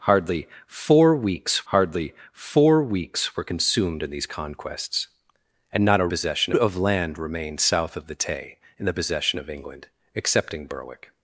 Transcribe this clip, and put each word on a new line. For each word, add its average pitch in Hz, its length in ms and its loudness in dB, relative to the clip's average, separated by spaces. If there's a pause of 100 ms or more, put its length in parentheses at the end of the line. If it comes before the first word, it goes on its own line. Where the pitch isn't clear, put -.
Hardly 90 420 2 (180)
four 160 500 6
weeks - 560 -2
hardly 85 440 2 (180)
four 156 520 4
weeks 98 560 -4
were 85 60 -6
consumed 85 580 0
in 76 80 -4
these 71 160 -6
conquests, - 800 -8 (640)
and 104 140 2
not 101 160 6
a 90 60 2
possession 85 480 -2
of 101 200 2
land 90 440 0
remained 78 400 -6
south 82 360 0
of 78 120 -10
the 78 80 -10
Tay 71 420 -8 (220)
in 98 60 -6
the 90 80 -2
possession 82 440 -4
of 76 140 -10
England, 69 340 -14 (300)
excepting 82 500 -2
Berwick. 64 460 -12 (120)